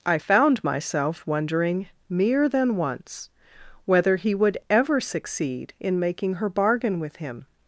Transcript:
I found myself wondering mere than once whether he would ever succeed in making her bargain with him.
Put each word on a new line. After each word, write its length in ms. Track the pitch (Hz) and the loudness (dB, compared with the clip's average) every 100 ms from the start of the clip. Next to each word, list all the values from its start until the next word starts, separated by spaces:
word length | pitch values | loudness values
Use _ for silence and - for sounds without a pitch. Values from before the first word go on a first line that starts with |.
I 120 | - | 0
found 480 | 160 - 202 294 262 | -2 4 4 6 2
myself 640 | 147 139 - 156 143 165 - | 0 -2 -2 -2 -2 -4 -4
wondering 600 | 151 151 160 170 180 196 _ _ | -2 0 0 0 -2 -6 _ _
mere 400 | 180 208 269 294 | 0 2 2 2
than 280 | 262 254 202 | 2 0 0
once 520 | 147 127 - - - _ _ - - - | -2 -4 -12 -18 -18 _ _ -20 -20 -12
whether 320 | - 180 185 185 | 2 4 4 0
he 180 | 214 | 0
would 240 | 196 208 190 _ | 2 0 0 _
ever 320 | 214 285 277 | 2 4 0
succeed 720 | - 165 - - 147 127 131 _ | -2 -6 -8 -6 -4 -4 -10 _
in 180 | 196 180 | -2 0
making 360 | 175 180 190 | -2 -2 -4
her 140 | 180 208 | -2 -2
bargain 500 | 190 202 233 226 180 | 0 2 2 -2 -2
with 180 | 151 - | -6 -8
him. 300 | 151 120 131 _ | -10 -10 -16 _